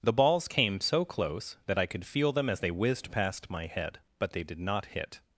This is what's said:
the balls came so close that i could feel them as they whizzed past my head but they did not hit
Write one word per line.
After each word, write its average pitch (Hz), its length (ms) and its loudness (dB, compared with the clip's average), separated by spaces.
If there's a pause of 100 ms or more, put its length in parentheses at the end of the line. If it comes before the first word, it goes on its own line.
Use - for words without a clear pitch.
the 113 100 6
balls 147 340 6
came 101 340 2
so 165 240 0
close 90 600 -4
that 95 120 2
i 95 80 2
could 87 200 -8
feel 143 260 2
them 135 180 0
as 95 120 -2
they 90 100 0
whizzed 113 400 0
past 95 380 -2
my 82 180 -6
head 82 320 -6 (180)
but 98 140 -2
they 87 120 -4
did 82 160 -10
not 98 280 -2
hit - 320 -8 (180)